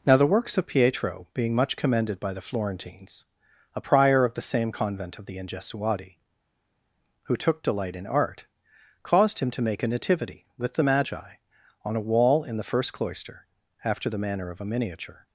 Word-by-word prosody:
Now, 130 -1 +8
the 140 - +6
works 215 +7 +2
of 185 - +2
Pietro 120 - +1
being 115 -2 0
much 130 +3 +2
commended 115 -7 0
by 100 -1 -4
the 95 - -9
Florentines, 105 -5 -6 0.5
a - - -4
Prior 135 -1 +6
of 120 -1 +1
the - - -5
same 115 -3 +2
Convent 100 -4 -5
of 105 - -14
the 95 -1 -10
Ingesuati, 95 0 -2 1.1
who - - -1
took 160 -1 0
delight 95 -3 -2
in 90 - -10
art, - - -1 0.6
caused 205 +5 +5
him 130 - 0
to 125 0 -4
make 110 -3 -2
a - - +2
Nativity, 120 +9 -1
with 125 +1 -4
the 160 - +3
Magi, 140 -1 0 0.5
on 105 +1 -3
a 110 - -1
wall 120 +7 +4
in 115 -7 -6
the 110 - -5
first 125 +1 0
cloister, - - -6 0.4
after - - -1
the 105 - -5
manner 100 -3 -4
of 85 - -14
a 100 - -8
miniature. 110 -5 -5
115 Hz, 185 wpm, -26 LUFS, 100-135 Hz, 1.1 s, Now